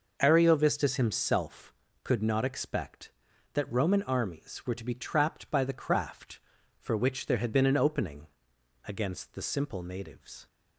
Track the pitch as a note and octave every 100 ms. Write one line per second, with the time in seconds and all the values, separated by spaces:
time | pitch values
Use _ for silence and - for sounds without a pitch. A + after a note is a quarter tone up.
0 | _ _ C#3 E3 E3 D3+ D3 - C#3 C3
1 | A#2 - - G#2 E2 - - _ _ _
2 | - A#2+ A2 A2 B2+ C3 - F#2+ D2 _
3 | - _ _ _ _ - C3 A#2+ D#3+ G3+
4 | G3+ B2+ G#2 D#2+ - - - A2+ A2+ B2
5 | - D#3 D3+ - - D3 C3 B2+ - F3+
6 | E2+ - - - _ _ _ _ - G#2+
7 | B2+ B2+ - A#2 A2+ B2 C3+ C#3 C#3+ D3
8 | F2+ D2 D2+ _ _ _ _ _ - G2+
9 | G2 F#2 - - - D3 C#3+ F#2 F2 F#2
10 | F2+ C2+ - - - _ _